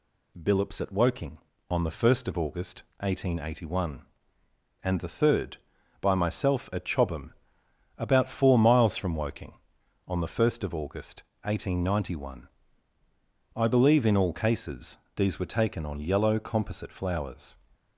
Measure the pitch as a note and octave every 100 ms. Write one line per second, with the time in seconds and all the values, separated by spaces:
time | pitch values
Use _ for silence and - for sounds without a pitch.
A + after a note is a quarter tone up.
0 | _ _ _ F2+ D#2+ G2 G2+ - - G2
1 | B2 - C#2+ D2+ _ _ _ F2 E2 -
2 | A2+ B2+ - E2+ D#2 F2 F2+ - - _
3 | G2+ F#2 F#2 E2 D2+ D#2+ D#2 F2+ E2+ C2+
4 | _ _ _ _ _ _ _ _ F#2+ F#2
5 | - - D3+ G#2 C2 - _ _ _ _
6 | G2 F#2+ F2 - C3+ C3+ - F#2 - -
7 | A#2+ D#2 C#2+ _ _ _ _ _ _ -
8 | A#2 C3 B2+ - C3+ B2 A2 B2 A2+ -
9 | F#2 D#2+ D2 - - - _ _ _ _
10 | - F2 E2 - A#2 - F#2 E2 D2 D#2+
11 | - - _ _ G#2 G#2+ G2 F2+ F2 G#2
12 | F#2+ D#2+ C#2 C2 - _ _ _ _ _
13 | _ _ _ _ _ A2+ A2+ B2 C3+ D#3
14 | A2 G2+ F2+ - A2 A#2 - C2 - -
15 | _ - G2 - F2 A#2 A2 - D2+ D2
16 | D#2 G2 G#2+ A2 - A2 - - E2+ -
17 | F#2 E2+ C#2 - - - _ _ _